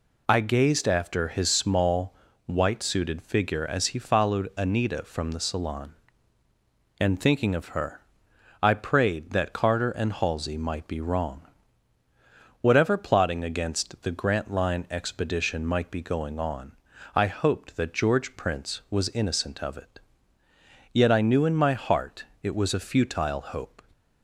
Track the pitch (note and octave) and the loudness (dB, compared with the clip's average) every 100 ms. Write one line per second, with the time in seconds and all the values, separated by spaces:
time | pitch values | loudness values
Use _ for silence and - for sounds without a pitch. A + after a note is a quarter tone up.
0 | _ _ - A#2 G#2+ A#2+ C#3 D3 A2 F2 | _ _ 2 2 4 2 2 2 2 0
1 | F2 F2+ E2 - F2+ - G2+ F#2 F2 F2+ | 0 -4 -2 -2 0 0 2 2 4 2
2 | F#2 _ _ _ - F2+ F#2+ A#2 - G2 | -2 _ _ _ -4 2 2 0 -2 -2
3 | E2 D#2 - G#2+ F#2 D#2+ D#2 F2 - B2 | -2 -4 -2 -2 0 -4 -4 -4 -4 -6
4 | - A2 G#2 G2+ G2 - F#2+ A2 A#2+ D2+ | 2 2 4 0 -4 -2 0 0 0 -4
5 | - - E2 D#2+ - F#2 E2+ C#2+ C#2+ - | -6 -6 -4 -4 -6 -4 -6 -6 -12 -18
6 | _ _ _ _ _ _ _ _ _ _ | _ _ _ _ _ _ _ _ _ _
7 | G2+ F#2 C#3 C#3+ G#2+ F2 - E2 D2 - | 0 2 2 2 0 -2 -4 -4 -4 -8
8 | _ _ _ _ _ _ G#2 G#2+ - C#3+ | _ _ _ _ _ _ 2 2 2 2
9 | A#2 D#2+ E2 F#2 E2 - A2 A2+ A#2+ - | 2 0 -2 -2 -2 0 2 2 -2 -2
10 | A2 G#2 F2+ D#2 D2+ D#2 D#2+ D#2 - D#2+ | -4 0 -2 0 -6 -4 -4 -6 -6 -6
11 | D#2+ F2+ D#2+ C2+ - _ _ _ _ _ | -2 -2 -2 -8 -20 _ _ _ _ _
12 | _ _ _ - - _ A#2+ B2+ D#3+ G3+ | _ _ _ -20 -20 _ 6 6 6 0
13 | - G#2 F2+ E2+ E2+ E2 E2 D#2+ - - | 2 2 4 0 -4 -2 -4 -4 -8 -6
14 | - F2 G2+ G#2 - G2 F#2 F2+ - F2 | -6 -2 0 0 0 -2 0 -2 -4 -8
15 | - - E2+ F2 - E2 D#2+ F2 E2+ F2+ | -8 -6 -4 -2 -2 -4 -2 -2 -4 -10
16 | D#2+ E2+ D2 D#2 D#2+ C#2 C2+ _ _ - | -4 -4 -4 -4 -6 -6 -12 _ _ -20
17 | - - G#2 - D#3 B2 - - E2 - | -4 0 0 2 0 0 -6 -6 -6 0
18 | G#2+ B2+ - - F#2 C#2+ - - _ G2+ | 2 2 -2 -8 -6 -6 -8 -12 _ -2
19 | F#2+ A#2 G#2 - D#2 C#2 C#2+ C#2 - - | -2 -2 -2 -2 -6 -8 -10 -10 -18 -20
20 | _ _ _ _ _ _ _ - _ A#2+ | _ _ _ _ _ _ _ -20 _ 4
21 | A#2 A2 A2 C3 D#3+ D#3+ D3 C3 - D2+ | 6 6 6 4 4 4 2 2 0 0
22 | C2 - - _ G2+ G#2+ G2 G2 - C3 | 0 -14 -20 _ -4 0 0 -2 0 0
23 | B2 - D2+ C#2+ - D2+ B1 - _ _ | 2 0 -2 -2 -6 -8 -10 -16 _ _
24 | _ _ | _ _